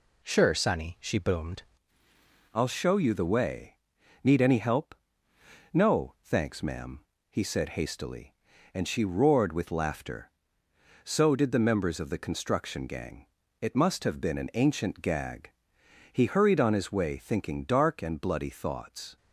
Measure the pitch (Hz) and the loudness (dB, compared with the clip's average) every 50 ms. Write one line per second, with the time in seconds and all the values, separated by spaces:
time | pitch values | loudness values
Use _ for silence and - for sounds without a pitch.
0 | _ _ _ _ _ - - 220 175 101 78 - - 113 90 80 78 82 - _ | _ _ _ _ _ 0 4 4 4 4 4 2 0 0 0 -2 -4 -8 -12 _
1 | - - - 104 87 104 92 82 80 82 - - - _ _ _ _ _ _ _ | -8 -4 -4 0 0 0 0 0 -2 -8 -10 -10 -14 _ _ _ _ _ _ _
2 | _ _ _ _ _ _ _ _ _ _ _ 110 127 120 - - - 180 196 208 | _ _ _ _ _ _ _ _ _ _ _ 0 0 0 -2 0 2 2 2 4
3 | 170 117 107 95 90 82 104 120 117 78 64 58 58 - _ _ _ _ _ _ | 2 2 2 2 2 2 2 2 2 0 -4 -8 -14 -18 _ _ _ _ _ _
4 | _ _ _ _ - 127 143 127 127 131 135 113 - 123 117 143 - _ - _ | _ _ _ _ 4 4 6 6 6 6 4 4 4 2 0 0 0 _ -20 _
5 | _ _ _ _ _ _ _ _ _ - - - - _ - 160 202 220 160 90 | _ _ _ _ _ _ _ _ _ -20 -20 -20 -20 _ 2 4 4 4 4 2
6 | 69 65 _ _ _ - - 98 78 65 - - - 73 64 62 62 64 67 73 | -2 -6 _ _ _ -2 -2 -2 -2 -2 -6 -6 -6 -6 -6 -6 -10 -12 -14 -16
7 | _ _ _ _ _ _ _ 113 101 - - 101 78 76 - - 80 73 - - | _ _ _ _ _ _ _ -4 -4 -2 -2 -2 -4 -2 -4 -6 -6 -6 -6 -10
8 | 73 62 64 58 60 - _ _ _ _ _ - - - _ 95 87 - - 123 | -10 -10 -10 -12 -16 -20 _ _ _ _ _ -20 -20 -12 _ -6 -6 -4 -2 -4
9 | 107 95 87 92 131 156 147 127 107 82 76 85 85 - 87 82 78 76 73 - | -4 -2 0 2 2 4 4 4 2 0 -2 -4 -4 -2 -4 -2 -2 -2 -4 -6
10 | - - 62 52 - _ _ _ _ _ _ _ _ _ _ _ _ _ - - | -10 -12 -12 -12 -14 _ _ _ _ _ _ _ _ _ _ _ _ _ -20 -20
11 | _ - - - 151 156 143 131 147 127 120 120 110 113 113 104 95 87 80 - | _ -6 0 2 4 4 4 2 2 2 2 2 4 4 4 2 2 0 -2 -2
12 | 82 69 85 82 - - 80 - - - 110 87 - - - 71 65 64 69 62 | -4 -6 -6 -6 -4 -6 -6 -4 -2 -2 -2 -2 -2 -6 -8 -8 -8 -6 -8 -10
13 | 60 60 50 64 - _ _ _ _ _ _ _ - 113 - 123 160 190 - - | -10 -12 -14 -18 -20 _ _ _ _ _ _ _ -8 -2 0 2 2 2 0 -2
14 | - 113 80 69 95 87 73 69 69 - - 113 131 147 143 - 117 92 - - | -4 -4 -4 -2 -4 -4 -2 -2 -6 -4 -2 2 2 2 2 0 -4 -4 -4 -4
15 | - 95 82 73 67 64 60 58 - - _ _ _ _ _ _ _ _ - - | -2 -2 -2 -2 -4 -6 -10 -12 -18 -20 _ _ _ _ _ _ _ _ -20 -20
16 | - - _ - 123 110 - 190 208 208 190 147 127 110 107 98 90 - 107 98 | -20 -6 _ 0 0 2 4 4 4 6 6 6 4 4 2 0 -2 -2 -2 -2
17 | 87 76 71 69 - - 117 101 - - 73 71 67 - 123 131 151 160 - - | 0 0 -4 -6 -4 -4 -4 -2 -2 -4 -6 -6 -2 0 2 2 2 2 0 -4
18 | - 82 82 73 - 92 85 71 71 69 - - - 85 67 62 58 - _ - | -6 -6 -6 -4 -2 -2 -2 -2 -4 -8 -10 -6 -6 -6 -6 -6 -8 -14 _ -16
19 | - - - _ _ _ | -16 -16 -18 _ _ _